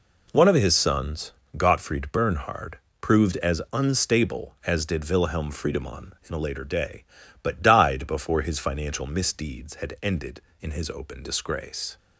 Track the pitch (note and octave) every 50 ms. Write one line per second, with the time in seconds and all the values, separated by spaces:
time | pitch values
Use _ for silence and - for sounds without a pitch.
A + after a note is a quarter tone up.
0 | _ _ _ _ _ _ - B2 E3+ G3 F#3 C#3+ G2+ F2+ - - - D#2 C#2+ C2+
1 | C2 D2+ D2+ - - - _ _ _ _ - D#2+ F2+ F2+ E2+ D#2+ - - D#2 C#2
2 | C2+ - - - A#2 A2 F2 C#2 - - - - - - - - _ _ _ _
3 | - - A2+ G#2+ A2 F#2+ F2+ - - F2 E2+ D#2+ - _ - B2+ C3+ C#3 C3+ -
4 | - - A#2 A#2 A2 F2+ C2 A#1+ - - _ _ - - F2 D#2+ D#2 - E2+ D#2
5 | D2+ D2+ F#2 F#2 F2 D2+ D2 E2 D2+ D2 D2 - - D#2 D2 D2 C2 C2 B1 C#2
6 | C2+ F#2+ - _ _ - E2 D#2 D2+ D2 C#2 C2+ C#2 C#2+ E2+ E2+ D2 - - -
7 | _ _ _ - - - _ _ - - - - E2 A2 A2+ A2 F2+ C#2+ C2+ C2
8 | C#2 - D2+ D#2 - - E2 D#2 C#2+ E2+ D2+ C#2+ - D2 C#2 D2 D2 D2 C#2 -
9 | C2 C2+ D#2 F#2 F2+ - - - D#2 D2+ B1+ B1 - D#2+ - - E2+ - - -
10 | - G2+ F#2+ D2+ - C2 - - _ _ _ _ - D#2 D2+ - E2 - - C#2
11 | C2+ - - C2 C2+ C#2 - - - - D#2 C2+ - C#2+ - - - - - _
12 | _ _ _